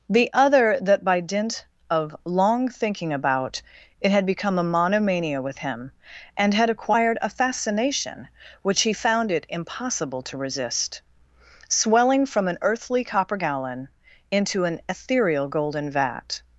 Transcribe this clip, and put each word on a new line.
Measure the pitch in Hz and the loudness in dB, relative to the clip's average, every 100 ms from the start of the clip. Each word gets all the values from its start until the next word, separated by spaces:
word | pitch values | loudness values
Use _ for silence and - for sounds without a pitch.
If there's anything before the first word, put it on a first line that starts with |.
| - | 2
The | 214 240 | 2 4
other | 247 277 277 226 202 | 4 6 6 6 2
that, | 190 202 | 2 2
by | 190 180 | 4 0
dint | 170 202 226 - - _ _ | 0 -4 -4 -6 -12 _ _
of | 160 151 - | -2 -2 -8
long | 170 180 196 240 254 | -4 2 2 2 -2
thinking | - 220 196 165 | -2 -4 -2 -4
about, | 143 139 131 131 - - - - _ | -2 0 0 -2 -8 -14 -20 -20 _
it | 196 | 2
had | 202 | 2
become | 190 190 208 180 | 2 -2 0 0
a | |
monomania | 170 170 175 208 208 180 165 139 | 2 2 2 2 2 0 -2 -4
with | 135 - | -6 -6
him, | 143 117 131 _ - - - - | -8 -6 -12 _ -20 -20 -12 0
and | 202 | 2
had | 202 233 | 4 2
acquired | 214 - 233 226 226 | 0 0 2 2 0
a | 214 | -4
fascination | - 254 254 226 208 262 - - - - _ - - | -2 -2 0 -4 0 0 -2 -6 -12 -18 _ -20 -6
which | 196 196 | -2 0
he | 220 | 0
found | 208 233 226 226 | 0 0 0 0
it | 160 - | -2 -4
impossible | 170 165 - 247 - 143 131 | -10 -8 -8 -6 -4 -6 -6
to | - 135 | -8 -8
resist; | 135 131 120 - - - _ _ _ _ - - - | -6 -4 -4 -4 -6 -10 _ _ _ _ -20 -20 -4
swelling | - 220 226 247 269 | -2 4 4 6 4
from | 277 214 185 | 2 0 -2
an | 175 | 0
Earthly | 202 226 - 247 | -2 -2 -2 -2
Copper | - 208 185 | 0 -2 -2
Gallon | 202 165 139 131 127 135 _ _ - _ | -2 -2 -2 -6 -8 -12 _ _ -20 _
into | 202 196 196 | 0 0 0
an | 175 165 - | -2 -2 -8
Ethereal | 185 - 262 196 147 139 | -10 -2 2 2 2 0
Golden | 156 151 151 147 | -2 -2 -2 -2
Vat. | 139 131 117 - - _ | 0 0 -2 -10 -12 _